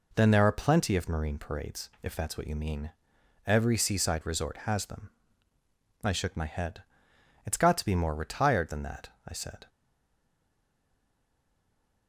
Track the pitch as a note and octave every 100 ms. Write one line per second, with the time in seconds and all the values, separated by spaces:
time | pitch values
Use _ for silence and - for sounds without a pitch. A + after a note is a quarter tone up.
0 | _ - A2 G#2 G#2 - - E3 - F#2
1 | - D#2+ D#2 D2 - D2 - - - _
2 | - - D#2 - - D2+ D2+ D2 D#2 _
3 | _ _ _ _ - A2 A#2 A2+ - G2
4 | - D#2+ E2+ D#2+ D2 - - G#2 - -
5 | G#2 _ _ _ _ _ _ _ _ _
6 | A2 F#2 F#2 - D#2 - E2+ - _ _
7 | _ _ _ _ - - E3+ F3 - F2+
8 | E2 D2+ D#2 - C#3+ A2 D#2 D2+ C#2 -
9 | - _ - - - - - _ _ _
10 | _ _ _ _ _ _ _ _ _ _
11 | _ _ _ _ _ _ _ _ _ _